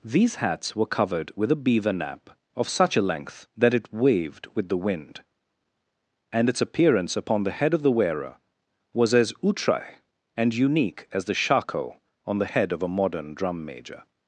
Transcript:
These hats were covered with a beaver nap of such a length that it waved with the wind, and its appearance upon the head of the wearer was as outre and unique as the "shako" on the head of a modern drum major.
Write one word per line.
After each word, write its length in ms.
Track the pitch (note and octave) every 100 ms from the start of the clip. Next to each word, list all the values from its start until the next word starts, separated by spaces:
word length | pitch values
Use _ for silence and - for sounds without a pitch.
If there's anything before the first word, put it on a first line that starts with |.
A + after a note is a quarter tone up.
These 320 | A2+ D#3+ A#3
hats 400 | - G#2 E2 -
were 120 | G#2+ A2
covered 440 | - G2+ F2 D#2
with 160 | - A2
a 100 | D3+
beaver 320 | B2 A#2 G#2
nap 380 | F#2 D2 C#2 - _ _
of 120 | - A#2+
such 300 | - F3+ B2
a 60 |
length 420 | G2 D#2+ C#2+ - -
that 200 | - A#2+
it 180 | A#2+ -
waved 540 | G#2+ C3+ G2 D#2 - -
with 120 | - F#2
the 160 | F#2
wind, 380 | G2 F2 C#2 - _ _ _ _ _ _ _ _ _ _ _
and 160 | A#2 A#2+
its 100 | A#2+
appearance 560 | A#2+ - E3+ A2 F2+
upon 280 | G#2+ - G#2+
the 100 | G2
head 220 | - D3+
of 80 | D#3+
the 80 | C#3+
wearer 460 | A2+ F2+ D2+ C2+ - _ _ _ _ _
was 200 | A#2+ A2+
as 180 | A#2+ A2 -
outre 560 | G3 - - C#2 - - _ _ _ -
and 180 | A#2
unique 540 | A2+ C#3 D#3 G#2 - -
as 140 | F#2+
the 100 | F#2
"shako" 640 | F#2+ - C3 - D#2+ B1+ - _ _
on 140 | - G2+
the 140 | F#2+
head 180 | C3 F#2+
of 100 | E2+
a 140 | F2
modern 400 | F#2+ F#2+ E2 D2+
drum 300 | D2+ F#2 F2
major. 400 | D#2 B1 A#1+ - - _